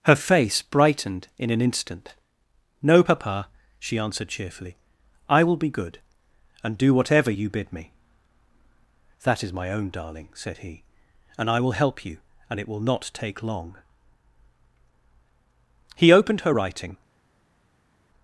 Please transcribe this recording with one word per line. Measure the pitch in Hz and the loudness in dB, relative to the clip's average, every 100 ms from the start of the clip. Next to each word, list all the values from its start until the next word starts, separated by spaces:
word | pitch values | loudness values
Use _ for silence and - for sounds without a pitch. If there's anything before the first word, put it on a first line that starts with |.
Her | - | 4
face | 147 - 185 110 - | 4 4 2 2 -2
brightened | - 143 151 143 101 92 - - | -2 2 4 2 -6 -8 -10 -8
in | 117 | -2
an | 113 | 2
instant. | 123 - - 87 - - _ _ _ _ _ _ | 0 0 -10 -14 -16 -20 _ _ _ _ _ _
"No, | 143 170 | 4 6
papa," | 175 165 110 98 98 _ _ _ | 6 0 -2 -6 -8 _ _ _
she | - 113 | -6 -4
answered | 107 - 107 | -4 -6 -10
cheerfully, | - 92 - 92 - _ _ _ _ - | -10 -12 -12 -16 -16 _ _ _ _ 2
"I | 151 | 4
will | 170 165 | 4 0
be | 156 | -2
good, | - 87 - _ _ _ _ _ _ | -4 -8 -14 _ _ _ _ _ _
and | 113 107 | -8 0
do | 135 | 4
whatever | 127 123 151 127 | 4 4 2 2
you | 101 104 | -2 -4
bid | 107 98 | -6 -8
me." | 82 82 _ _ _ _ _ _ _ _ _ _ _ _ _ | -14 -16 _ _ _ _ _ _ _ _ _ _ _ _ _
"That | 131 113 | -2 -2
is | 101 | -4
my | 90 90 | -6 -6
own | 107 98 | -6 -6
darling," | 87 80 80 80 | -8 -12 -14 -18
said | - 107 82 | -14 -14 -12
he, | 92 82 _ _ _ _ _ - | -16 -16 _ _ _ _ _ -6
"and | 113 | -2
I | 117 | 0
will | 127 | -2
help | 113 143 - | 0 -2 -2
you, | 98 78 _ _ _ | -14 -14 _ _ _
and | 104 | -8
it | 104 | -8
will | 104 | -4
not | 113 127 - | -2 -2 -4
take | - 110 95 | -10 -10 -8
long." | 113 101 82 92 _ _ _ _ _ _ _ _ _ _ _ _ _ _ _ _ _ _ _ _ _ - | -8 -8 -10 -18 _ _ _ _ _ _ _ _ _ _ _ _ _ _ _ _ _ _ _ _ _ 4
He | 170 | 8
opened | 185 220 208 | 8 6 -2
her | 170 | 0
writing | 127 95 - 87 87 _ _ _ _ _ _ _ _ _ _ _ _ | 0 -2 -6 -14 -14 _ _ _ _ _ _ _ _ _ _ _ _